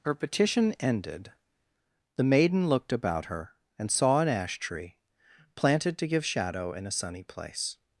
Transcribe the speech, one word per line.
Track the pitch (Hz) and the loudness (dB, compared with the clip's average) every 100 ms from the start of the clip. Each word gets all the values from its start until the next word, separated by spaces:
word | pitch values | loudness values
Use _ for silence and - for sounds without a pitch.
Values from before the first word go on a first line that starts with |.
Her | - | -4
petition | 147 147 - 208 240 220 - | -4 -4 0 2 4 2 2
ended, | 131 113 87 78 101 _ _ _ _ _ _ _ _ | 0 0 -4 -10 -14 _ _ _ _ _ _ _ _
the | - | 0
maiden | 131 135 170 185 175 | 4 6 6 4 2
looked | 131 - | 2 2
about | 120 101 82 | -2 0 -2
her, | - 82 80 _ _ - | -4 -8 -10 _ _ -10
and | 107 | -4
saw | - 131 139 | 2 4 4
an | 160 | 2
ash | 110 90 - | 0 -4 -8
tree, | - 80 87 _ _ _ _ - _ | -8 -8 -10 _ _ _ _ -20 _
planted | - 139 156 175 170 | 0 4 4 0 -4
to | 160 | -2
give | 160 | -2
shadow | 151 - 90 92 87 | 0 -2 -4 -4 -6
in | 85 | -6
a | 98 | -6
sunny | - 90 90 | -6 -6 -10
place. | 98 - 82 - - - _ _ | -12 -12 -10 -8 -8 -10 _ _